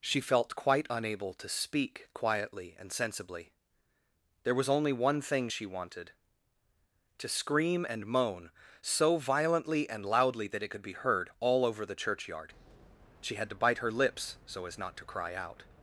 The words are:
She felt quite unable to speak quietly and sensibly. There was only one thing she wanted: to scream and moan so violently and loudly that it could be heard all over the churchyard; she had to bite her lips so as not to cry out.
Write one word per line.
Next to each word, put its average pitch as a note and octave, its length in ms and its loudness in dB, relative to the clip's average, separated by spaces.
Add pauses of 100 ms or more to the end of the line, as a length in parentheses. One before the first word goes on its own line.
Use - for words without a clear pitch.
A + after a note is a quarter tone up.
She - 180 0
felt B2 360 4
quite C3+ 340 2
unable G#2+ 460 -2
to - 120 -14
speak - 640 -2
quietly G2+ 640 -2
and G2 140 -14
sensibly. F#2 600 -6 (880)
There B2 120 4
was C3 120 2
only C#3+ 240 4
one C3+ 300 2
thing C3 280 0
she A2 200 -6
wanted: F2+ 460 -10 (1040)
to - 80 -10
scream E3+ 600 0
and A2+ 160 -6
moan G#2+ 460 0 (320)
so E3 340 4
violently D3+ 720 2
and G#2+ 160 -6
loudly A2+ 440 4
that G#2 140 -4
it G#2 60 -6
could G2+ 140 -10
be G2 100 -10
heard G2 380 0 (100)
all B2+ 240 4
over G#2+ 220 -2
the G2 80 -8
churchyard; E2 580 -6 (680)
she G#2+ 140 -6
had G#2 120 -4
to G#2+ 60 -10
bite A#2 240 4
her A#2 120 -2
lips - 560 0
so F#2 200 -8
as E2+ 120 -10
not F#2 200 -8
to - 80 -16
cry F2 300 -6
out. F2 280 -10 (180)